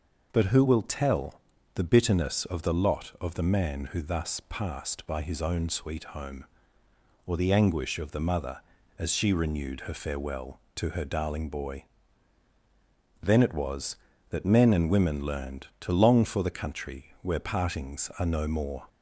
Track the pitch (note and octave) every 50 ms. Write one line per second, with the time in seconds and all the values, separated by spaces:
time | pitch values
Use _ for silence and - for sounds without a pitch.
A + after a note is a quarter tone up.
0 | _ _ _ _ _ _ - A#2 G#2 F#2 A#2 C3 C3+ C3 B2+ A2+ - - - -
1 | C#3+ C#3 G#2+ D2 C2+ C#2+ - _ _ _ _ _ _ _ _ - F2+ E2+ - A#2+
2 | A2+ - G2+ F2 D2+ C2+ - - - - F#2 E2+ - F2+ E2 F2 F#2+ G2+ D2+ -
3 | - - - - - F2 - - E2+ F2+ G2+ G2+ F2+ D2+ C#2 C#2 C#2+ - - F2+
4 | D2+ E2+ F2 D#2+ D#2 - - - _ _ - - G#2+ F2+ C#2+ C#2 - - - -
5 | - - D#2+ D#2 D2 D#2+ D#2+ C#2+ D#2+ E2 F2 E2+ E2 E2 - - - D#2 D#2+ D2+
6 | - - - D#2 C#2+ C#2 C2+ C2 B1+ _ _ _ _ _ _ _ _ _ _ _
7 | _ _ _ _ _ - F2 E2 F2+ F#2 G2 G#2 G#2+ G2 E2 D2+ C2 - - -
8 | D#2 D2 - D2+ D#2 F2 F2 E2+ C2+ C2 C2 - _ _ _ _ _ _ _ -
9 | F2+ E2+ - - A2 G#2 F#2+ E2 E2 D#2 D2+ D2 C#2 C2+ C2+ C2 - - D#2+ -
10 | - D#2 C#2+ D2 C#2+ C#2+ C#2 C2 C2 C2+ C2 _ _ _ _ - - D#2 - F2
11 | D2+ C#2 - D#2 D#2 D#2 D2+ D#2 D#2+ D2 D2+ D2 C#2+ C#2 C2+ C#2 - _ _ _
12 | _ _ _ _ _ _ _ _ _ _ _ _ _ _ _ _ _ _ _ _
13 | _ _ _ _ - F#2+ G#2+ B2 B2 - - D2 C#2+ C2+ C#2 C#2 - - - _
14 | _ _ _ _ _ _ - D#2 - F2+ G#2+ A#2 B2 A#2 G#2 F2 E2 D#2+ F#2+ G2+
15 | F#2 E2 D2+ C#2+ C#2 D2 C#2+ C#2 C2+ C2+ C2+ C2+ - - _ _ - - F2 F2+
16 | G#2+ A#2 B2 A#2+ A2 - - G2+ F2 F2+ - - - D#2 C#2+ - - C2+ C2+ C2+
17 | - - - _ - F#2 E2+ C#2+ - - - G2 F2 F2+ - D#2+ C#2 C2+ C#2+ D2
18 | - - - - F#2 E2+ E2 D#2 D#2 D#2 D#2+ D#2 D2 C#2+ C#2 C2+ - - _ _